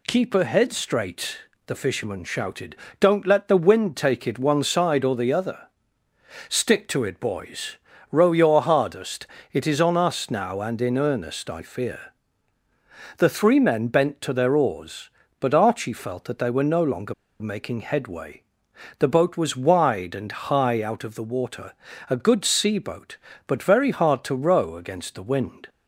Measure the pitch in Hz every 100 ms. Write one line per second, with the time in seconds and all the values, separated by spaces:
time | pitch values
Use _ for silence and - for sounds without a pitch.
0 | - 240 240 190 139 165 254 - - 127
1 | 95 - - - - _ - 127 135 -
2 | 107 98 85 - 98 - 92 - - -
3 | 196 202 175 202 - 196 165 226 208 127
4 | 143 123 - 113 135 147 135 175 175 143
5 | 131 123 123 160 180 - - _ _ _
6 | _ _ _ - - - - 214 - 143
7 | 107 95 120 87 87 - - - _ -
8 | _ 147 175 165 160 151 147 156 104 92
9 | - - - - - 143 156 143 170 175
10 | 175 - - 110 92 98 110 113 123 127
11 | 147 127 78 - - 82 78 - 120 -
12 | - _ _ _ _ _ _ _ _ -
13 | - - 160 - 208 285 226 113 117 139
14 | 143 - - 127 127 151 123 78 78 -
15 | - _ _ _ 131 151 220 226 - 110
16 | 107 90 - 120 131 127 147 165 156 95
17 | 104 104 _ _ 107 104 - 120 - 147
18 | 113 85 78 - _ _ _ - - -
19 | 143 165 175 170 151 131 131 180 151 104
20 | 90 101 104 - - 143 127 120 107 110
21 | 113 104 110 127 123 - 98 _ - -
22 | - 127 208 233 - - 208 208 - 85
23 | - - - - - 127 - 220 277 170
24 | 165 131 - 131 151 180 85 85 87 92
25 | - - 95 135 120 - - _